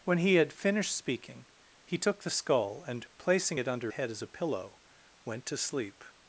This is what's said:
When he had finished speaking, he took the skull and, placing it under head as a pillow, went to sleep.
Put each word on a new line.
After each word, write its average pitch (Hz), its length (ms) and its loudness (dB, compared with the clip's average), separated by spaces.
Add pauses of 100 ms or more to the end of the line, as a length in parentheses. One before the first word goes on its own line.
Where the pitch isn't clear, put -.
When 175 140 2
he 185 180 6
had 156 160 6
finished 202 440 0
speaking, 123 500 -6 (400)
he 175 140 -2
took 202 240 0
the 165 80 -6
skull 120 560 0
and, 120 180 -6 (140)
placing 180 400 2
it 127 100 0
under 123 260 -2
head 123 200 -4
as 110 120 -8
a 107 60 -8
pillow, 101 520 -4 (440)
went 117 220 -8
to 143 120 -6
sleep. 113 460 -6 (240)